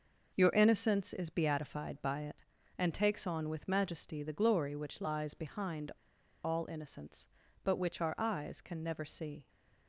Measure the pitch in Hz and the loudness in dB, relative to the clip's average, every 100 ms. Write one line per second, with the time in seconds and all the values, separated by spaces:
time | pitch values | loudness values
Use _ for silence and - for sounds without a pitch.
0 | _ _ _ - 180 - 214 220 226 202 | _ _ _ 4 6 8 6 6 4 2
1 | 196 - 165 - 156 143 139 147 147 139 | 0 -6 -4 0 2 2 -2 -6 -6 -4
2 | 139 143 147 - - _ _ - 180 - | -2 -2 -6 -10 -20 _ _ -2 -2 4
3 | 208 208 190 165 156 156 - 190 190 165 | 2 2 -2 -2 -2 -4 0 0 0 -4
4 | - 151 147 151 226 196 143 147 147 - | -6 -6 -4 2 4 4 2 -2 -6 -4
5 | 170 151 151 - 156 - 190 160 147 - | -2 0 -2 -4 -8 -4 -4 -4 -6 -10
6 | _ _ _ _ 165 165 - 160 151 - | _ _ _ _ -2 -2 -2 -6 -8 -10
7 | 147 - - _ _ _ - 185 180 - | -10 -12 -14 _ _ _ 0 2 0 0
8 | 160 - 226 170 151 143 - 165 160 160 | -2 0 -2 -2 -4 -8 -8 -4 -4 -4
9 | 147 - 156 143 - _ _ _ | -4 -4 -6 -8 -14 _ _ _